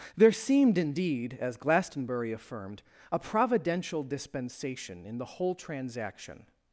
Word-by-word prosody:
There 220 +3 +10
seemed 230 0 +5
indeed, 145 -6 -1
as 125 -1 -4
Glastonbury 130 -6 +1
affirmed, 110 -3 -10 0.3
a 165 - +1
providential 180 - +1
dispensation 130 -7 -7
in 110 +3 -9
the 130 +7 -10
whole 180 0 0
transaction. 130 - -9
140 Hz, 115 wpm, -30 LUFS, 120-180 Hz, 0.3 s, There